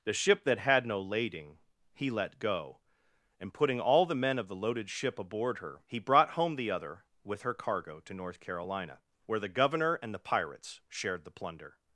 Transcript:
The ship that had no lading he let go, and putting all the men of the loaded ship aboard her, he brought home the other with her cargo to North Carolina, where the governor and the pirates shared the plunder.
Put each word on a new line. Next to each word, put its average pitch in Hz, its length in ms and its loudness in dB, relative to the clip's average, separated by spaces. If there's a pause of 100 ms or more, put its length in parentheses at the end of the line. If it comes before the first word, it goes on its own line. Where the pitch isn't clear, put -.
The 107 100 -2
ship 196 320 4
that 123 120 4
had 123 280 4
no 107 140 0
lading 95 600 -4 (340)
he 139 160 -4
let 104 300 -2
go, 87 400 -2 (600)
and 95 140 -10
putting 131 260 2
all 143 260 6
the 165 100 -2
men 131 240 2
of 101 80 -4
the 95 80 -8
loaded 107 340 -2
ship - 300 -4
aboard 107 400 -4
her, 73 260 -12
he 117 140 -6
brought 139 320 6
home 165 240 0
the 120 160 -2
other 85 340 -4 (180)
with 101 200 -6
her 120 100 -2
cargo 85 480 -4
to - 120 -14
North 92 260 -8
Carolina, 90 600 -6 (280)
where 110 120 -2
the 101 80 -4
governor 147 540 2
and 113 120 -8
the 95 60 -8
pirates - 720 -4
shared 90 340 -4
the 78 80 -16
plunder. 78 460 -12 (180)